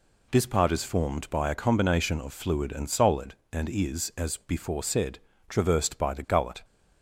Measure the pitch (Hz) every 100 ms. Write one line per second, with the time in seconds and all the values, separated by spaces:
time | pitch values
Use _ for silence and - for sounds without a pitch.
0 | _ _ _ 127 123 104 87 80 - 92
1 | 73 71 - 80 73 73 120 113 95 85
2 | - 80 67 - 92 76 69 71 71 -
3 | 113 71 - - _ 82 78 107 80 78
4 | - - 80 - - 87 - 73 - -
5 | 73 - _ _ _ - 90 82 - -
6 | 69 67 65 85 62 - - _ _ _